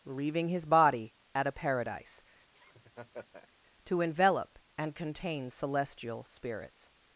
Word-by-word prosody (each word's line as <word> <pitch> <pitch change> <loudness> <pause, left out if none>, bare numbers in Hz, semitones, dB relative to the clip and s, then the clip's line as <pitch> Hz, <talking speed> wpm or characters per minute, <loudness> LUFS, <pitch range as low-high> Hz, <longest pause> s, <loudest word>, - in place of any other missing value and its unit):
Leaving 150 +5 -2
his 175 -1 -1
body 145 -8 +6 0.2
at 135 +1 +2
a - - +1
paradise, 130 -7 -3 1.6
To 180 -2 +1
envelop 180 +4 +3 0.2
and 155 -1 -4
contain 155 -4 -4
celestial 140 -5 -2
spirits. - - -8
150 Hz, 100 wpm, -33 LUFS, 135-165 Hz, 1.6 s, body